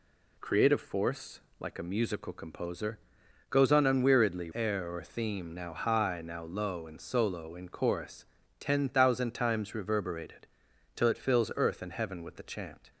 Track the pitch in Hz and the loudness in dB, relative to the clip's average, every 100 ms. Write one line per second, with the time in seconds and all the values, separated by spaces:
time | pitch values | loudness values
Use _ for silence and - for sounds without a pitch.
0 | _ _ _ _ - 101 135 143 - 98 | _ _ _ _ 0 4 6 4 0 0
1 | 107 139 - - _ _ 90 - 87 101 | 0 -2 -12 -18 _ _ -10 -6 -4 -2
2 | 110 107 - 85 82 - 87 87 107 110 | -2 -2 -6 -10 -12 -8 -8 -4 -6 -6
3 | _ _ _ _ _ 135 131 147 139 135 | _ _ _ _ _ 4 6 6 6 4
4 | 131 131 107 87 85 117 113 98 87 87 | 6 6 4 0 -6 -4 -2 -2 -4 -6
5 | 80 - 113 101 85 85 87 82 117 113 | -6 -4 -4 -4 -6 -8 -8 -4 0 2
6 | 101 87 82 85 82 92 104 87 80 78 | 2 -2 -6 -8 -6 -4 -2 -4 -8 -12
7 | - 127 110 87 80 87 90 - 127 92 | -2 0 2 -2 -8 -10 -12 -2 0 0
8 | - - - _ _ _ - 143 135 135 | -4 -16 -20 _ _ _ -2 -2 0 4
9 | 131 120 123 - 120 110 104 113 95 107 | 4 4 -2 0 0 0 -2 -6 -2 -2
10 | 92 82 80 - - _ _ _ _ - | -2 -6 -8 -14 -20 _ _ _ _ 2
11 | 120 - - 120 110 - 127 - 90 - | 2 2 2 2 2 0 0 0 -8 -4
12 | 107 90 85 - - - 90 - - _ | -4 -4 -8 -12 -10 -8 -8 -12 -20 _